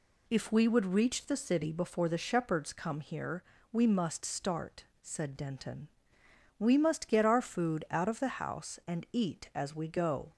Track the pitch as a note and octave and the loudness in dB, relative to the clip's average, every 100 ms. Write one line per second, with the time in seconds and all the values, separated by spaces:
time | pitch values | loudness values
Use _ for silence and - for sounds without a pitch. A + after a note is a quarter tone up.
0 | _ _ _ A3+ - A3 A3+ A#3 F#3+ F#3+ | _ _ _ -2 2 4 6 4 4 2
1 | B3 - - C#4+ - F3 D#3 D#3+ F3 - | 2 -2 -4 -6 0 0 0 -4 -4 0
2 | E3+ E3+ - B3 B3 E3 C#3+ - E3 D3+ | 0 0 2 0 2 -2 -2 -8 -6 -6
3 | C#3+ D#3 C#3 F3 _ - _ A3+ A#3 F#3+ | -8 -8 -6 -6 _ -20 _ 2 4 4
4 | E3+ - - - G3+ E3 - - - _ | 0 -4 -8 -4 -2 -2 -6 -14 -20 _
5 | - - D3+ C3+ C#3 C3+ C3+ B2+ D3+ _ | -12 -6 -6 -6 -8 -8 -10 -10 -14 _
6 | _ _ _ _ _ _ A3 C#4 D#4 D#4 | _ _ _ _ _ _ 4 6 6 2
7 | - A3 A3 A#3+ - - E3 D#3 - D#3+ | 2 4 6 4 0 -2 -2 -2 -2 -2
8 | F#3+ A3+ C4 - - - - - - E3+ | 0 -2 -4 -4 -6 -6 -10 -12 -6 -6
9 | - A#3+ G3 - - - C#3+ D#3 D#3+ F3+ | -4 -2 -2 -4 -10 -6 -6 -6 -4 -2
10 | E3+ C3+ D#3 | 0 -2 -4